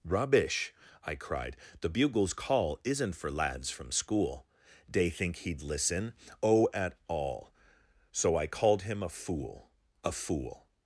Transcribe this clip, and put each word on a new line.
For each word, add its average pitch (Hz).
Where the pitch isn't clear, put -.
"Rubbish!" 107
I 78
cried; 65
"The 85
bugle's 110
call 90
Isn't 131
for 76
lads 69
from 62
school." 90
D'ye 90
think 87
he'd 78
listen? 85
Oh, 113
at 92
all: 69
So 85
I 78
called 104
him 104
a 87
fool, 62
a -
fool. 69